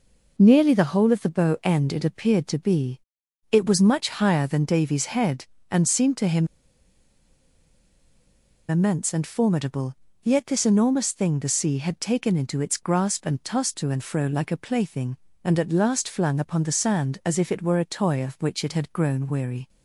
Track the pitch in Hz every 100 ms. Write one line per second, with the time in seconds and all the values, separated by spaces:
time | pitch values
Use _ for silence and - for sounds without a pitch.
0 | _ _ _ - 202 277 302 214 151 190
1 | 220 233 175 160 165 156 185 160 139 160
2 | 156 - 226 208 151 151 202 170 127 127
3 | _ _ _ _ _ 220 208 180 196 294
4 | - - 208 160 139 151 147 165 151 143
5 | - 247 208 131 - - - 175 165 -
6 | 262 269 185 165 165 _ _ _ _ _
7 | _ _ _ _ _ _ _ _ _ _
8 | _ _ _ _ _ _ - 160 202 170
9 | - 165 156 - 226 165 135 139 131 -
10 | - _ 226 269 - 262 226 208 240 262
11 | - - 185 147 139 - 160 139 156 170
12 | 196 247 226 170 131 139 143 - - 175
13 | 196 - - 139 - 240 254 - 143 135
14 | - 160 139 143 156 170 - 247 196 139
15 | 127 131 - - 175 170 165 165 220 262
16 | - - 165 139 151 165 156 - 233 190
17 | 135 135 175 165 175 - 170 175 170 -
18 | 190 135 131 - 151 - 151 160 147 -
19 | 151 135 139 139 127 123 131 _